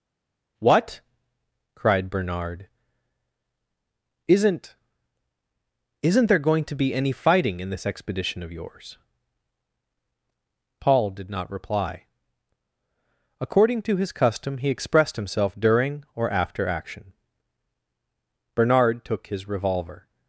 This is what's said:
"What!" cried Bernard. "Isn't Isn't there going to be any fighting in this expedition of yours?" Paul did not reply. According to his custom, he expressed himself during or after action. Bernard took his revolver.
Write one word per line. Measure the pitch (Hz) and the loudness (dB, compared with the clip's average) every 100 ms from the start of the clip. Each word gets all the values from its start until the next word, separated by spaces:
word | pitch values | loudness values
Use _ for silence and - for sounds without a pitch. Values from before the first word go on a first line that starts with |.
| _ _ _ _ _ _ | _ _ _ _ _ _
"What!" | 110 185 - - _ _ _ _ _ _ _ | 4 4 2 -20 _ _ _ _ _ _ _
cried | _ 117 95 92 | _ 2 2 0
Bernard. | 98 90 87 85 87 98 _ _ _ _ _ _ _ _ _ _ _ _ _ _ _ - | -4 -4 -4 -6 -10 -16 _ _ _ _ _ _ _ _ _ _ _ _ _ _ _ 2
"Isn't | 196 208 170 - _ _ _ _ _ _ _ _ _ _ _ _ _ | 4 4 0 -10 _ _ _ _ _ _ _ _ _ _ _ _ _
Isn't | 160 214 226 | 2 2 4
there | 185 | 2
going | 143 160 | 4 0
to | 151 | -2
be | 139 135 | -2 -2
any | 110 139 | 0 -2
fighting | 131 160 185 131 87 | 0 2 2 2 -4
in | 92 | -6
this | 95 | -4
expedition | 104 - - 92 90 - | -6 -6 -6 -6 -6 -8
of | 85 | -12
yours?" | 82 87 - - - _ _ _ _ _ _ _ _ _ _ _ _ _ _ _ _ _ _ | -12 -14 -16 -20 -20 _ _ _ _ _ _ _ _ _ _ _ _ _ _ _ _ _ _
Paul | - 135 104 | 2 2 2
did | 95 95 | -6 -8
not | 98 90 | -8 -8
reply. | 98 - 104 87 - _ _ _ _ _ _ _ _ _ _ _ _ _ _ | -10 -4 -4 -2 -8 _ _ _ _ _ _ _ _ _ _ _ _ _ _
According | - 196 226 240 | 0 4 4 2
to | 214 190 | -2 -2
his | 190 | -2
custom, | - 120 - - 135 | 2 0 2 -8 -4
he | 139 | -4
expressed | 131 - 160 151 - | -4 2 2 2 -4
himself | 101 - 101 107 | -6 -2 -2 2
during | 110 117 135 147 143 | 2 2 0 -6 -12
or | - 113 | -6 -2
after | 101 87 - 95 | 0 -2 -2 -4
action. | 82 - - 95 _ _ _ _ _ _ _ _ _ _ _ _ _ _ | -4 -8 -18 -20 _ _ _ _ _ _ _ _ _ _ _ _ _ _
Bernard | - 117 127 117 120 | 0 4 4 4 0
took | - 110 - | -6 -6 -4
his | 98 98 | -10 -6
revolver. | 101 98 92 82 78 _ _ | -4 -2 -2 -6 -14 _ _